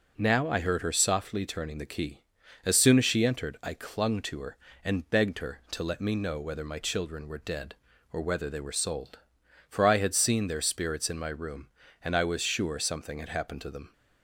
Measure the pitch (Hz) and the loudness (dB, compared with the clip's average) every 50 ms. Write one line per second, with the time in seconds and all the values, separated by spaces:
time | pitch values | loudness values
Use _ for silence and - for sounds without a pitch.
0 | _ _ _ - 104 107 110 123 147 160 139 98 82 90 90 87 - 85 - - | _ _ _ 0 4 4 4 4 4 2 0 0 2 2 0 0 0 -2 2 2
1 | - - 95 98 - - - 101 95 - - 85 80 78 76 76 71 - - - | 4 4 2 0 0 -4 -4 -4 -4 -4 -4 -6 -6 -6 -6 -8 -10 -8 -4 -4
2 | 82 73 73 - _ _ _ _ _ - - - - 95 92 - - 131 127 131 | -4 -4 -6 -12 _ _ _ _ _ -20 -20 -4 0 2 4 6 8 8 8 8
3 | 123 - - 113 110 123 123 - 80 76 71 - - - - _ - - - - | 6 4 2 4 2 2 0 -2 -6 -8 -8 -8 -10 -10 -10 _ -12 -10 -2 0
4 | 104 113 110 101 - - - 71 65 71 - _ - - - - - 95 98 90 | 0 0 0 -2 -4 -6 -8 -8 -8 -10 -12 _ -20 -20 -20 -8 -4 -2 -2 -2
5 | 80 _ - 107 110 101 85 - - 64 - - - - - - 85 82 85 - | -2 _ 4 4 4 4 0 -6 -8 -8 -8 -12 -12 -12 -6 -4 -2 -4 -2 -2
6 | 98 104 107 104 101 90 78 76 73 80 78 76 76 73 78 76 - - - 101 | -2 -2 -2 -2 -2 -4 -4 -4 -6 -6 -6 -6 -6 -8 -8 -6 -4 -2 -2 -2
7 | 87 78 80 78 76 76 78 76 - - 82 73 71 67 - _ _ _ _ _ | -2 -4 -6 -10 -10 -10 -10 -10 -6 -6 -6 -6 -8 -12 -16 _ _ _ _ _
8 | _ _ - 85 78 87 87 82 78 71 71 76 71 69 - - - 90 80 69 | _ _ -6 -4 -2 0 -2 -2 -2 -4 -6 -6 -8 -4 -2 -2 -2 -2 -2 -4
9 | 67 - - - _ _ _ _ _ _ - - - _ - - 98 104 107 101 | -6 -10 -18 -20 _ _ _ _ _ _ -20 -20 -20 _ 2 6 6 8 8 6
10 | 98 98 - - - - 117 110 104 90 80 76 - - - - 87 82 78 76 | 4 2 2 2 4 4 2 2 0 -2 -2 0 0 -2 0 0 -2 -2 -2 -2
11 | - - 82 82 82 78 76 73 82 78 71 69 69 _ _ _ - - - _ | -2 -4 -4 -4 -4 -6 -4 -6 -6 -8 -8 -10 -12 _ _ _ -20 -20 -20 _
12 | - 85 87 85 87 85 85 80 - - - - 98 80 73 69 - - 85 80 | -4 0 2 2 2 2 0 0 -2 -2 0 0 0 -2 0 -2 -2 -2 -2 -4
13 | - - 76 76 80 - - 82 76 - 78 71 - 71 71 69 71 - _ _ | -6 -10 -10 -10 -8 -6 -4 -4 -4 -4 -10 -10 -10 -10 -10 -10 -14 -14 _ _
14 | _ _ _ _ | _ _ _ _